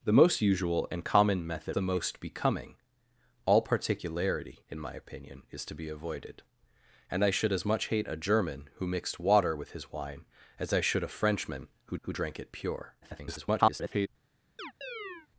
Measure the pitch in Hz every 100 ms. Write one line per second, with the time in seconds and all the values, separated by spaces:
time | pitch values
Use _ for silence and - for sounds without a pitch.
0 | 107 110 175 - 104 92 87 85 - 87
1 | - 104 104 95 82 82 - 101 95 92
2 | - - 85 - 139 92 60 - _ _
3 | _ _ _ _ - 104 - 113 - 101
4 | 85 82 95 82 69 69 _ 78 73 69
5 | - 76 69 71 _ 73 - 78 80 76
6 | 80 76 - - _ _ _ _ _ _
7 | _ 95 101 - 107 95 98 107 - 110
8 | 104 80 90 110 90 71 71 - 90 90
9 | - - 90 104 90 76 71 82 - 78
10 | 71 71 - _ - - 90 92 - 95
11 | 85 - 107 104 - 69 - _ - 92
12 | - 85 78 - - - 92 78 - _
13 | - - 73 - - 107 110 - - 104
14 | 98 _ _ _ _ - - _ 539 466
15 | 415 339 381